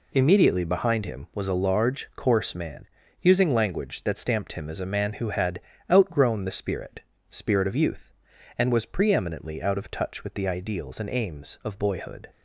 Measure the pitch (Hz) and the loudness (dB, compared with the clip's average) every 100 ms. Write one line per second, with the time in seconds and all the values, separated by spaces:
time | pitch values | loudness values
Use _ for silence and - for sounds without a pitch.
0 | _ 135 131 202 139 90 85 87 120 113 | _ 2 6 6 6 4 -2 0 0 0
1 | 98 64 73 104 95 92 95 95 120 139 | -2 -8 -8 -4 -2 0 2 2 0 -2
2 | - - 131 113 - 87 85 69 - _ | -12 -2 2 2 0 -6 -8 -10 -18 _
3 | _ _ 175 185 180 117 107 80 67 - | _ _ 4 4 4 2 0 -2 -8 -4
4 | - - - 113 - - 76 87 92 101 | -4 -2 0 -2 -2 -8 -8 -6 -4 -2
5 | 104 104 113 107 90 90 _ _ - 185 | -2 -2 -4 0 -2 -4 _ _ 4 4
6 | 185 143 127 110 95 - - 71 - - | 6 2 2 2 -4 -4 -4 -6 -6 -16
7 | _ _ _ - - 98 95 120 160 - | _ _ _ -8 0 2 2 0 -2 -2
8 | - _ _ _ - - 123 120 - - | -16 _ _ _ -14 -4 2 2 0 0
9 | 214 156 87 80 78 78 92 98 - - | 2 2 0 -6 -8 -4 -2 -2 -6 -6
10 | - - 101 - 95 90 104 98 69 - | -6 -6 -10 -4 -2 -2 -4 -6 -6 -8
11 | 107 127 101 73 71 - 113 95 104 92 | -4 -4 -4 -8 -12 -8 -8 -2 -2 -2
12 | - - - _ | -8 -14 -16 _